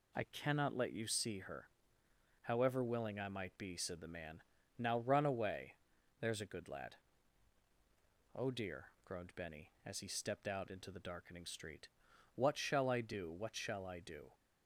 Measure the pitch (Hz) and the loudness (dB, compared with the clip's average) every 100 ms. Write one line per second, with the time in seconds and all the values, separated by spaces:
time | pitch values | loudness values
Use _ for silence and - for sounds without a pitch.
0 | _ - 117 - 147 147 143 117 107 76 | _ -4 -4 -2 2 4 2 2 0 0
1 | 113 - - 101 - 71 - _ _ _ | 0 0 0 -2 -6 -10 -10 _ _ _
2 | _ _ _ _ - 117 127 131 120 117 | _ _ _ _ 0 6 6 6 2 2
3 | 113 101 101 98 92 - 98 87 - 85 | 2 0 -2 -2 -4 -4 -6 -2 -2 -4
4 | 82 85 78 82 - _ _ - 120 120 | -6 -6 -8 -10 -16 _ _ -2 2 2
5 | 117 139 147 120 104 76 67 - _ _ | 6 6 6 4 2 0 -6 -16 _ _
6 | _ _ 113 104 101 90 80 69 62 - | _ _ 0 0 -2 -6 -6 -8 -8 -12
7 | _ _ _ _ - _ _ _ _ _ | _ _ _ _ -20 _ _ _ _ _
8 | _ _ _ - 131 120 101 67 - - | _ _ _ -2 0 0 -4 -4 -12 -20
9 | - 92 90 - 87 76 76 _ - 98 | -8 -6 -6 -6 -6 -8 -16 _ -8 -8
10 | 98 - - 104 104 95 90 95 - 92 | -4 -4 -2 -2 0 -2 -4 -8 -8 -8
11 | 90 87 - 87 85 - 82 73 - _ | -6 -8 -8 -10 -8 -8 -10 -10 -16 _
12 | - - - - 131 147 - 147 131 123 | -20 -20 -14 4 4 4 2 4 6 4
13 | 113 107 85 87 110 - - 101 92 87 | 2 -2 -2 -4 -4 -4 -4 -4 -4 -6
14 | 85 73 67 - _ _ | -8 -10 -12 -20 _ _